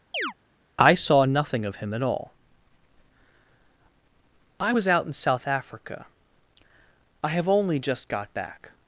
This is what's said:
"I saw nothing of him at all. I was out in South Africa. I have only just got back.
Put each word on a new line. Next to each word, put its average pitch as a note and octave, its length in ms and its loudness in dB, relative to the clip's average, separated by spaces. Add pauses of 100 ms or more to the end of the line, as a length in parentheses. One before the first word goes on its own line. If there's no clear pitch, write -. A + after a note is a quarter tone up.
(800)
"I C#3+ 140 8
saw C#3 320 4
nothing C3+ 400 0
of G2 100 -6
him G#2 160 -8
at A#2 100 -4
all. - 300 -4 (2250)
I G#3+ 120 0
was A3+ 200 2
out F3 180 2
in D3 60 -8
South C3 340 -2
Africa. - 600 -8 (1160)
I D3+ 60 -4
have E3+ 200 -2
only G3 300 2
just B2+ 300 -4
got G#2 260 -8
back. F#2+ 360 -10 (180)